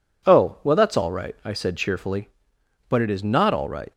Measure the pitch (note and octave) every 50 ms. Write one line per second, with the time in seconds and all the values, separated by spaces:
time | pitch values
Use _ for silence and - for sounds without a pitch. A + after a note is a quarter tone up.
0 | _ _ _ _ _ F#3 F#3 C#3 F#2+ E2+ - - _ C#3 D3+ F#3+ A3 G3+ - -
1 | F2 E2 F2+ F2+ F2 - - _ _ G2+ G#2 - - F#2+ F2 - - - F#2+ F2+
2 | - G2 F#2+ G2+ G#2 _ _ _ _ _ _ _ _ _ _ _ _ _ C3 A#2+
3 | A#2 G#2 G#2 F#2+ G2 G#2 A2+ D3+ G3+ A3 E3+ D2 C#2+ D2 D2 C#2+ A1+ - _